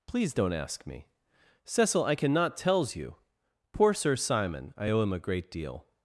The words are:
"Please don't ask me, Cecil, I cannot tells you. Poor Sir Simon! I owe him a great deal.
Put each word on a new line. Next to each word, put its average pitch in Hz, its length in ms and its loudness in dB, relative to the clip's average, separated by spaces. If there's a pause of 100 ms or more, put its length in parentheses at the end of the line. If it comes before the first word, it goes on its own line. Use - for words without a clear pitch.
"Please 233 260 0
don't 95 200 2
ask 76 320 -6
me, 65 220 -12 (560)
Cecil, 202 400 2
I 143 120 2
cannot 151 440 2
tells 180 380 0
you. 67 220 -10 (560)
Poor 208 200 6
Sir 151 240 0
Simon! 92 640 -2
I 107 140 -2
owe 110 120 2
him 101 120 0
a 90 60 -4
great 90 300 -4
deal. 78 360 -8 (200)